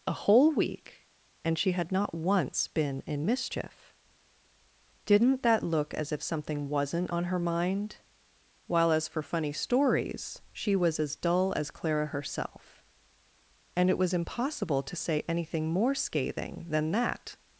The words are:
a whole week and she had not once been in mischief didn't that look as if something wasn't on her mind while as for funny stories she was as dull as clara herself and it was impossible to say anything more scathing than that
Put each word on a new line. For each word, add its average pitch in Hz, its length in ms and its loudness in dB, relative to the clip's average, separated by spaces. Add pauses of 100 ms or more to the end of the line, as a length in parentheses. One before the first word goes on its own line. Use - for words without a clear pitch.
a 175 60 -2
whole 254 380 6
week - 560 -4 (380)
and 165 140 2
she 185 140 0
had 175 180 -2
not 190 220 0
once 170 540 0
been 139 380 -2
in 147 220 -2
mischief - 680 -4 (1120)
didn't 247 380 6
that 226 200 4
look 160 300 0
as - 180 -4
if 147 120 -4
something 147 460 -4
wasn't 147 420 -2
on 175 160 -2
her 180 140 -2
mind 175 580 -2 (680)
while 165 260 4
as 156 160 2
for 156 140 -2
funny 156 300 -2
stories - 880 0 (100)
she - 240 0
was 170 220 2
as 151 180 -2
dull 185 380 2
as 151 160 -2
clara 151 360 0
herself - 760 -8 (920)
and 180 120 4
it 185 100 2
was 180 140 2
impossible 170 680 -2
to - 140 -10
say - 320 -2
anything 160 440 -2
more 226 220 0
scathing - 760 -4
than 156 240 0
that - 440 -4 (240)